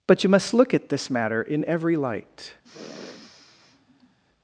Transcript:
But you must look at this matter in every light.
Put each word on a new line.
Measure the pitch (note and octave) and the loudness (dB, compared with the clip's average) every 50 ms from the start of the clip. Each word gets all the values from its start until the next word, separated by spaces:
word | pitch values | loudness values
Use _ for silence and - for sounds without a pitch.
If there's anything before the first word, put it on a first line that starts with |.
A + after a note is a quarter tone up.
| _ | _
But | - F#3 - - | 4 4 4 6
you | F#3+ | 4
must | G3 F#3+ - - - | 4 4 2 2 2
look | A#3 C4 - - | 2 4 4 2
at | D3 - - | -2 0 -2
this | C#3+ C#3 - - | -6 -6 -4 -4
matter | C3+ A#2+ A2+ A2 A2+ A2+ | -2 -2 -2 0 -2 -2
in | A2 - D3 D3+ - | -2 -2 -4 -4 -2
every | - E3 E3+ D#3+ E3+ E3+ | -2 -2 -2 0 -2 -2
light. | D#3 C#3 B2 G#2+ F#2+ - _ _ - - - - _ _ _ - - - - - - - - - - - - - - - _ _ _ _ _ _ _ _ _ _ _ B3+ _ _ _ _ _ _ _ | 0 -2 -4 -6 -6 -10 _ _ -20 -20 -20 -20 _ _ _ -20 -20 -18 -18 -16 -16 -18 -18 -18 -20 -20 -20 -20 -20 -20 _ _ _ _ _ _ _ _ _ _ _ _ _ _ _ _ _ _ _